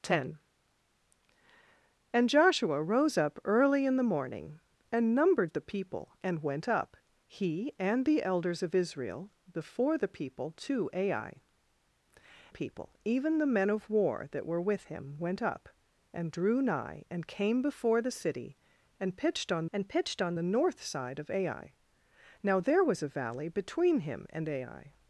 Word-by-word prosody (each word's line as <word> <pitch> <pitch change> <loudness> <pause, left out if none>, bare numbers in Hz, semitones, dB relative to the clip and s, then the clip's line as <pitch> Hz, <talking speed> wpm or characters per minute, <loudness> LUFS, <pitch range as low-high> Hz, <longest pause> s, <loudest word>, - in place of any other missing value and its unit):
Ten - - 0 1.7
And 240 0 +5
Joshua 300 - +6
rose 250 - +3
up 150 -2 +1
early 275 +7 +5
in 260 -1 +3
the 260 - +2
morning, 150 - -3 0.3
and 230 0 +3
numbered 300 - +5
the - - -3
people, 195 -2 -7
and 175 -4 -2
went 145 +1 -3
up, 230 - 0 0.3
he 190 - -4
and 215 +7 +1
the 305 0 +4
elders 175 -2 -1
of 185 0 -2
Israel, 175 - -2 0.2
before 245 - 0
the 200 - 0
people 155 -3 -8
to 265 -7 -2
Ai. 190 +2 -2 1.1
"People, - - -10
even 270 +8 +2
the 305 - +3
men 205 -6 +3
of 215 0 -2
war 215 -8 +1
that - - -5
were 170 +1 -2
with 205 +2 -1
him, 140 +1 -12
went 175 +3 -3
up, - - -3 0.4
and 170 -2 -5
drew 210 +9 +2
nigh, 245 -6 -2
and 170 -1 -7
came 220 +5 0
before 235 -5 +2
the 255 - -2
city, - - -5 0.4
and 185 -1 -3
pitched 315 - -1
on 165 -1 -1
and 200 -1 -3
pitched 335 - -1
on 175 -2 -1
the 165 - -3
north 245 - +1
side 130 +2 -6
of 150 - -9
Ai, 195 -1 -3 0.7
now 195 -2 +3
there 320 - +5
was 210 - +1
a 150 - -2
valley 135 +1 -5
between 290 - +2
him 150 -6 -8
and 160 0 -6
Ai. 140 0 -8
195 Hz, 160 wpm, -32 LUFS, 165-250 Hz, 1.7 s, Joshua